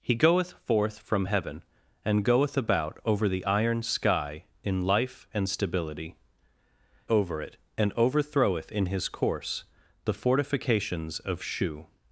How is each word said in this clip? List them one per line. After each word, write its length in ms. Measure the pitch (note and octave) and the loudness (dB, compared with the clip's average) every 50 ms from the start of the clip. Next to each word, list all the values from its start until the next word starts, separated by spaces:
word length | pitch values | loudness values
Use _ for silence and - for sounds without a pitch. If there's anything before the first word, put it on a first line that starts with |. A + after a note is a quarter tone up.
He 140 | _ - A#2+ | _ 0 2
goeth 380 | A#2 D#3 E3 F3 F3+ F3 F3+ - | 4 6 4 6 4 0 -2 -8
forth 440 | - _ - A#2 G#2+ G#2 A2 G#2+ | -16 _ 0 2 2 2 0 -2
from 280 | - - - A2 G2 F#2+ | -8 -4 -2 0 0 2
heaven 380 | F#2+ G#2+ G2 E2 D#2+ D2 D#2+ - _ _ _ _ _ _ _ _ | 2 0 0 0 -2 -10 -10 -14 _ _ _ _ _ _ _ _
and 180 | A2+ G#2 G#2 G2+ | 0 2 2 4
"goeth 320 | B2 A#2+ B2+ C#3+ C#3+ - | 4 4 4 2 2 0
about 420 | C#3+ A#2 A2 G2+ E2 D#2 D#2+ - - _ | -4 0 0 0 0 0 -4 -8 -6 _
over 240 | A2+ G#2+ G2+ G#2+ | 0 0 2 2
the 160 | G2 F#2 F#2+ - | 0 0 0 0
iron 380 | G2 G2 G#2 A2+ A#2 A#2 A#2 | 0 0 2 2 0 0 -2
sky 640 | A2+ - - - - A2 F#2 D#2+ D2+ C#2+ D2+ D#2 - _ _ _ - | -4 -6 -6 -2 0 0 2 2 -2 -6 -8 -12 -14 _ _ _ -4
in 220 | G#2 F#2+ F#2 F2+ | -2 0 0 2
life 420 | F#2 G2 A2 B2+ B2+ - - - _ - | 2 2 2 0 -4 -8 -20 -20 _ -4
and 160 | G#2 G2 F#2 | -4 -2 -2
stability, 680 | - - G2+ F2 E2+ F2+ E2 D#2 D2+ D2+ D#2+ E2 - _ _ _ _ _ _ _ _ _ _ _ _ _ _ _ _ _ _ - | -2 -4 -2 -2 -2 -4 -4 -4 -8 -8 -10 -12 -14 _ _ _ _ _ _ _ _ _ _ _ _ _ _ _ _ _ _ 2
"over 320 | A#2 G#2+ G2 F2 E2 D2+ | 2 2 2 0 -4 -6
it 160 | D2+ - - _ _ _ _ | -6 -8 -12 _ _ _ _
and 180 | - G#2+ G2+ - | 0 0 0 2
overthroweth 760 | A#2+ A#2 B2+ C3 D3+ C#3+ - - C#3+ B2+ G#2 F2+ D#2+ D#2+ - | 2 2 2 2 0 -2 0 0 2 2 2 2 -2 -4 -4
in 140 | - G#2 G2 | -2 -2 0
his 200 | F2+ F#2+ F#2 - | 0 0 -2 -4
course 560 | - - - - A2 E2 D2+ - - - - - _ _ _ _ _ _ _ | -6 -4 -2 -2 -2 -2 -4 -6 -8 -10 -10 -12 _ _ _ _ _ _ _
"the 100 | _ - | _ -4
fortifications 1080 | G2+ - - B2 B2+ C#3 C#3 - - C3+ - C3 A#2 G#2 - - F2+ E2 D#2+ D#2+ D#2 - | -4 0 0 2 2 2 0 -2 -4 -4 0 0 0 0 0 -4 -6 -6 -6 -6 -8 -8
of 200 | - F#2+ F2+ D#2+ | -6 -6 -6 -6
Shu. 460 | - - - - G2 E2+ D2+ D2 D#2+ _ _ _ _ _ | -6 -10 -4 -2 -2 -4 -4 -8 -14 _ _ _ _ _